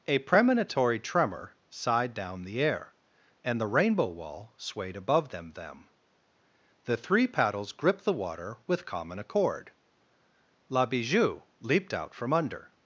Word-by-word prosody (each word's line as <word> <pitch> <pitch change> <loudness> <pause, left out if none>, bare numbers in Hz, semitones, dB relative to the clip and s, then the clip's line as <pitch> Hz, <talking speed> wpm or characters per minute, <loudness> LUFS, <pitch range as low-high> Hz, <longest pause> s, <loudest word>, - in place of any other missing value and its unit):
A 140 - +4
premonitory 140 - +4
tremor - - -1
sighed 120 0 0
down 95 -2 -8
the 105 +8 -5
air, 155 0 0 0.5
and 120 -2 -1
the 105 -2 -2
rainbow 215 +3 +4
wall 85 -2 -13
swayed 95 +1 -7
above 140 - +2
them 85 -7 -11
them. - - -15 1.0
The 120 - 0
three 210 - +3
paddles 105 - 0
gripped 190 - +1
the 200 -4 +1
water 85 +8 -7
with 180 -1 -2
common 85 +3 -7
accord. 105 - -1 1.0
La 130 -1 +3
Bijou 120 -1 +1 0.2
leaped - - +1
out - - -5
from 120 +5 -3
under. 160 -5 -1
120 Hz, 140 wpm, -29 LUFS, 100-160 Hz, 1.0 s, A